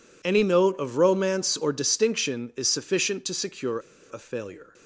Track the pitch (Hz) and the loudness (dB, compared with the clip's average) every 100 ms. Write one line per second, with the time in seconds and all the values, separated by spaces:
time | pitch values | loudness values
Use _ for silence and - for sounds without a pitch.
0 | - - 175 208 202 175 190 185 139 120 | -20 -8 0 2 4 4 4 0 -4 4
1 | 180 190 190 190 - - 151 139 139 - | 4 4 0 0 -2 -2 -2 -2 -2 2
2 | 220 220 - 120 120 - 123 - - 185 | 0 0 -4 -4 -8 -4 -2 -2 -2 0
3 | - 196 - 175 190 - 127 113 - - | 0 -4 -6 -6 -6 -6 -4 -4 -8 -20
4 | - 113 - 120 101 85 - - | -16 -16 -8 -8 -8 -14 -20 -20